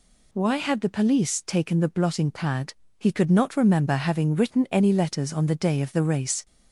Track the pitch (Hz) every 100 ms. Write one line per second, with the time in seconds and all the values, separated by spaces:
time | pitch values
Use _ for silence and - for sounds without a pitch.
0 | _ _ _ 196 202 277 285 254 196 -
1 | 214 269 160 - - 180 160 170 165 175
2 | 175 - 151 - 156 131 139 - - _
3 | 208 - 170 180 262 - 226 165 143 135
4 | 151 165 156 156 240 254 254 196 202 190
5 | 165 - 139 156 156 160 180 143 139 165
6 | 156 151 131 - - _ _